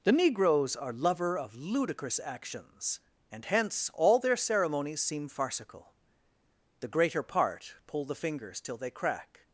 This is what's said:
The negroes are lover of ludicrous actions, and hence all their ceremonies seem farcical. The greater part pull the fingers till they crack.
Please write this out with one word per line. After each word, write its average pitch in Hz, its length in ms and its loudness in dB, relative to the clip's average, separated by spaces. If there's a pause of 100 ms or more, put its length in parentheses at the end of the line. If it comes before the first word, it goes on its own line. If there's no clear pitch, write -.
The - 80 6
negroes 196 640 4
are 127 180 -6
lover 175 440 0
of 113 180 -8
ludicrous 160 640 -4
actions, - 800 -10 (300)
and 110 140 -12
hence 214 500 -2
all 196 240 6
their 247 200 0
ceremonies 151 640 0
seem 147 260 -6
farcical. - 680 -8 (880)
The 123 80 -6
greater 160 340 2
part 120 540 0 (100)
pull 147 200 -4
the 139 100 -6
fingers 135 460 -8
till 120 160 -8
they 127 120 -8
crack. - 520 -4 (120)